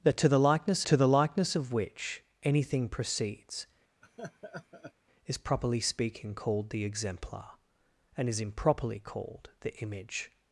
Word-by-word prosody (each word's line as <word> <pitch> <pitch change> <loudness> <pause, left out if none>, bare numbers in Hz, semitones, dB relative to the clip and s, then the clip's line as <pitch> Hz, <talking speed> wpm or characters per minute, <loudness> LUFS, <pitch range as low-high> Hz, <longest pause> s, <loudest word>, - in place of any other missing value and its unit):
That 155 -3 +5
to 155 - +6
the 140 -1 +6
likeness 155 +7 +4
to 150 - +6
the 135 -1 +6
likeness 150 +6 +4
of 130 -6 -3
which 115 - -3 0.2
anything 140 -4 +2
proceeds, 105 -4 -4 1.6
is - - -2
properly 120 -1 -1
speaking 110 -1 -2
called 105 0 -3
the 110 -2 -3
exemplar, 105 -3 -6 0.7
and 130 - -1
is 110 -2 -1
improperly 115 +2 0
called 105 - -11
the - - -6
image. 105 -4 -7
120 Hz, 130 wpm, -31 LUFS, 105-145 Hz, 1.6 s, to